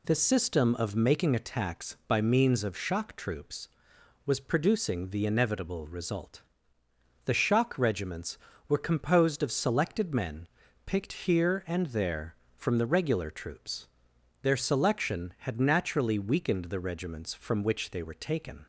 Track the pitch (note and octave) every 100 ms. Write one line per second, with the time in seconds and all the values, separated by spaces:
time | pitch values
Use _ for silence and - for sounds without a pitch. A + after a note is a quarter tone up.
0 | - D#3+ - C4 - D3 A#2+ A#2+ A2+ G#2+
1 | A2+ D3+ E3 A#2 - - F#2+ - - -
2 | _ A2 A2 B2+ C3 A#2+ G2+ F2 - G3
3 | G#3+ - - D#2 - - - _ _ -
4 | - _ - C3+ - D#3+ E3 A3+ - F2+
5 | F#2 G2+ G#2 A2 A#2+ G2 E2+ F2 D#2 F2
6 | E2+ G2 - - _ _ _ _ _ _
7 | _ _ - A#2+ - G#3 A#3 - A#2+ G2+
8 | F#2 E2 E2+ - - - _ D3 - D#3+
9 | - F3 E3 C#3+ C3 - C3 A#2+ E3+ -
10 | F#3 C3+ E2+ D2+ F2 _ _ _ - G3
11 | - - - E3 E3+ F#3+ - F3 E3 A#2
12 | F2+ D#2 D#2 - _ _ - A#2+ A#2 F3
13 | D#3+ G#2 D#2 - E2 C#2+ - - - _
14 | _ _ _ _ C3+ C3+ - C3+ F3+ G#3+
15 | - F#2 F2 - - A2+ C3+ E3 - D#3
16 | A#2 G#2+ G2 D#3+ - F#2+ E2+ F#2+ F2+ E2+
17 | F2+ D#2+ E2+ - - G#2+ G#2 A2 - F#2
18 | E2 D#2+ - D#3+ - D2